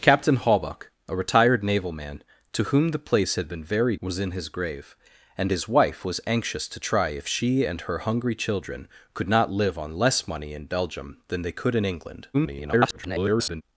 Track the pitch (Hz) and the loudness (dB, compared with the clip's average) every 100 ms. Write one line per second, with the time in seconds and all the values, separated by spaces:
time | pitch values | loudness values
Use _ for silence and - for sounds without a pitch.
0 | - 143 156 131 120 101 76 - - _ | 8 6 4 2 4 2 2 -10 -18 _
1 | - 92 92 113 120 120 101 101 90 78 | -6 -4 2 6 6 4 2 0 -2 -8
2 | 73 73 _ _ _ - 107 139 165 151 | -10 -12 _ _ _ -4 2 2 2 -2
3 | - 113 95 - 85 85 78 104 123 98 | 0 2 2 -2 -4 -8 -2 0 2 0
4 | 92 90 98 90 82 - 87 71 - - | -2 -2 -2 -4 -6 -6 -4 -6 -12 -20
5 | _ - _ - 95 92 - 127 87 82 | _ -20 _ -4 0 0 4 4 4 0
6 | 92 87 - 117 - 85 - - - 107 | -6 -4 -2 -2 -2 -6 -8 -8 0 0
7 | 85 71 - - 120 131 82 85 - 85 | 0 -2 -6 -2 0 2 0 -2 -4 -4
8 | - 117 120 110 - 98 - 64 67 - | -2 0 0 -2 -2 -2 -4 -10 -12 -20
9 | _ - 92 113 85 98 101 80 76 82 | _ -6 2 2 2 2 0 0 -6 0
10 | 123 - - 76 76 73 76 90 87 - | 2 2 -2 -6 -6 -10 -4 -2 -2 -6
11 | 69 69 _ 90 85 - 127 117 98 85 | -10 -14 _ -4 -4 -2 0 2 0 -4
12 | - - - 135 156 69 73 117 - - | -10 -14 -2 0 0 -4 -4 0 0 -2
13 | 92 92 98 113 - 82 _ | -6 -2 2 0 0 -6 _